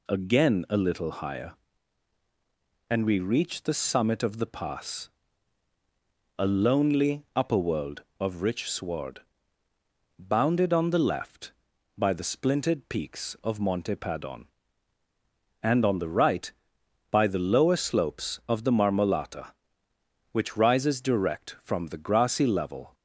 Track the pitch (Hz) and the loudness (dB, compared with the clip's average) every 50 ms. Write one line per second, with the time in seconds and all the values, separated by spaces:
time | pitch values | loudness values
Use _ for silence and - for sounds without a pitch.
0 | _ - 101 98 92 92 117 131 160 147 107 90 80 - 104 104 95 90 82 - | _ -2 -2 -2 0 2 4 4 6 4 4 2 0 0 0 2 2 2 0 0
1 | 87 78 76 - - 71 71 62 65 90 - _ _ _ _ _ _ _ _ _ | -4 -6 -6 -6 -8 -8 -8 -8 -10 -12 -16 _ _ _ _ _ _ _ _ _
2 | _ _ _ _ _ _ _ _ _ _ _ _ _ _ _ _ _ _ 117 113 | _ _ _ _ _ _ _ _ _ _ _ _ _ _ _ _ _ _ 0 0
3 | 110 107 107 92 90 95 113 147 175 - - - _ - 147 - - - - 131 | 2 2 2 2 2 0 0 0 0 -2 -6 -6 _ -4 -4 -2 -4 -2 0 0
4 | 110 110 110 104 - 107 104 113 117 - - - 90 76 71 - - - - - | 2 0 0 0 -2 -4 -2 -4 -8 -8 -6 -10 -8 -8 -8 -10 -10 -12 -12 -14
5 | - _ _ _ _ _ _ _ _ _ _ _ _ _ _ _ _ _ _ _ | -14 _ _ _ _ _ _ _ _ _ _ _ _ _ _ _ _ _ _ _
6 | _ _ _ _ _ _ _ - 98 98 98 95 101 120 131 143 147 151 143 139 | _ _ _ _ _ _ _ -2 0 2 2 4 4 4 4 4 2 2 2 2
7 | 143 143 143 147 - _ _ 131 131 - 120 98 87 85 80 76 71 71 73 - | 2 0 0 -4 -10 _ _ -4 -2 0 0 0 2 0 -2 -2 -4 -6 -10 -12
8 | - _ _ _ 95 95 90 85 90 110 120 - - - - - 98 87 85 78 | -18 _ _ _ -4 -4 -2 -2 -2 -2 -2 -4 -8 -8 -8 -8 -6 -6 -6 -6
9 | 71 65 67 - - _ _ _ _ _ _ _ _ _ _ _ _ _ _ _ | -6 -10 -12 -16 -20 _ _ _ _ _ _ _ _ _ _ _ _ _ _ _
10 | _ _ _ - 92 95 107 110 131 156 170 175 180 175 170 165 165 170 165 170 | _ _ _ -20 -4 0 2 2 2 2 2 2 2 2 2 2 2 2 2 2
11 | 151 104 76 65 - - _ - - - _ _ _ _ _ _ _ _ _ - | 2 2 0 -2 -6 -12 _ -20 -20 -20 _ _ _ _ _ _ _ _ _ -2
12 | 104 98 92 80 90 - - _ - 131 139 147 - 165 165 143 _ _ - 104 | 0 0 0 0 -4 -8 -8 _ -2 0 0 0 0 -2 -2 -2 _ _ -6 -6
13 | 76 - - - - - - - - 113 107 107 104 98 92 90 82 - 101 - | -6 -6 -10 -12 -12 -12 -12 -6 -4 -4 -2 0 0 0 0 -2 -2 -4 -6 -4
14 | - 98 82 76 71 67 65 58 58 _ _ _ _ _ _ _ _ _ _ _ | -4 -6 -6 -6 -8 -10 -12 -14 -18 _ _ _ _ _ _ _ _ _ _ _
15 | _ _ _ _ _ _ _ _ _ _ _ _ - 113 117 127 110 101 98 90 | _ _ _ _ _ _ _ _ _ _ _ _ 0 2 4 4 4 4 2 0
16 | 85 82 82 107 147 151 98 87 - - _ _ _ _ _ _ _ _ _ _ | -2 -2 2 2 2 2 2 -2 -6 -12 _ _ _ _ _ _ _ _ _ _
17 | _ _ - 107 107 101 95 92 90 92 107 131 156 170 180 170 - - - 104 | _ _ 2 2 4 4 2 0 2 2 4 4 4 4 2 0 -2 -2 0 0
18 | 85 76 - - - - - - _ - 117 110 113 131 123 110 101 101 98 98 | 0 0 -4 -8 -10 -10 -10 -12 _ -4 -4 -2 0 2 2 4 4 2 2 2
19 | 104 101 95 78 71 - - 73 65 - _ _ _ _ _ _ _ _ _ _ | 2 2 2 0 -2 -8 -12 -14 -14 -16 _ _ _ _ _ _ _ _ _ _
20 | _ _ _ _ _ _ - 117 104 - - 107 110 117 123 131 131 147 139 123 | _ _ _ _ _ _ -4 -2 -2 -2 2 4 4 6 6 4 2 -2 -4 -2
21 | - 135 123 107 95 85 73 - _ - - - _ - 107 87 85 78 82 78 | 0 0 2 2 2 0 -2 -4 _ -20 -20 -20 _ -4 -4 -4 -4 -6 -8 -10
22 | 78 - 104 110 123 123 - - 147 123 101 87 76 - 69 65 64 - _ _ | -4 0 2 2 2 2 2 0 0 2 2 0 -2 -4 -8 -12 -14 -16 _ _